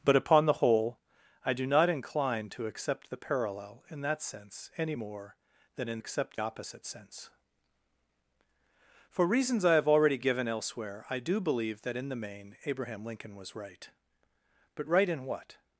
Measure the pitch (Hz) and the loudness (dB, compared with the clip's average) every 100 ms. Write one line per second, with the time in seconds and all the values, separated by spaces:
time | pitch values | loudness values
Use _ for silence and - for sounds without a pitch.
0 | - 135 - 156 156 - 131 113 113 - | 6 4 6 6 6 4 4 4 2 -6
1 | _ _ _ _ 131 127 131 143 175 156 | _ _ _ _ -4 -2 2 4 4 0
2 | - 151 135 113 107 - 110 - - 135 | -4 -2 0 -2 -6 -6 -6 -4 -4 -4
3 | - 127 - 135 110 98 101 110 _ 151 | -6 -14 -4 -2 -2 -4 -12 -16 _ -8
4 | 143 156 - 107 104 - - - 160 143 | -4 -4 -6 -12 -16 -18 -12 -6 -4 -4
5 | 104 104 101 _ _ _ _ - 117 113 | -6 -10 -12 _ _ _ _ -8 -6 -6
6 | - - 135 - 110 - - 113 - 113 | -6 -4 -4 -4 -6 -6 -14 -14 -16 -16
7 | 101 - - _ _ _ _ _ _ _ | -18 -20 -20 _ _ _ _ _ _ _
8 | _ _ _ _ _ _ _ _ _ _ | _ _ _ _ _ _ _ _ _ _
9 | _ - 175 247 247 233 175 160 143 151 | _ 0 2 4 2 2 6 6 6 6
10 | 151 131 127 123 120 113 - - 107 101 | 6 4 0 0 0 -2 -6 -8 -8 -10
11 | - 127 123 208 175 123 113 104 127 120 | -6 -6 -2 0 0 0 -2 -4 -6 -6
12 | 139 127 104 101 101 95 147 135 120 104 | -6 -6 -8 -10 -16 -10 -8 -6 -6 -8
13 | 110 113 110 101 92 113 101 90 - _ | -10 -10 -14 -14 -14 -12 -14 -16 -20 _
14 | _ _ _ _ _ _ _ - 147 175 | _ _ _ _ _ _ _ -10 2 2
15 | 196 156 131 98 - - _ | 2 -2 -4 -8 -10 -20 _